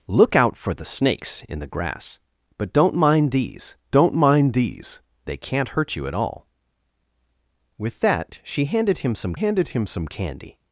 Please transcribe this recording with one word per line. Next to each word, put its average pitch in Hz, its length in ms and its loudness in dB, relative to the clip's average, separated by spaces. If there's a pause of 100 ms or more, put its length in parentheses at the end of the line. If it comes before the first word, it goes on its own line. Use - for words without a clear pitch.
"Look 175 280 6
out 123 220 4
for - 160 -2
the 78 120 -8
snakes - 640 -2
in 78 100 -6
the 71 80 -8
grass, - 520 -8 (380)
but 101 160 -6
don't 180 220 4
mind 151 360 2
these - 460 -4 (140)
don't 143 240 4
mind 143 380 4
these. 104 480 -4 (220)
They 73 120 -6
can't 131 340 -4
hurt - 260 -2
you 71 100 -4
at 69 80 -4
all." - 320 -6 (1300)
With 107 220 -6
that 147 440 0
she 143 220 -2
handed 208 320 0
him 120 160 0
some 90 200 -4
handed 196 340 0
him 113 180 -2
some 85 220 -6
candy. - 520 -8 (140)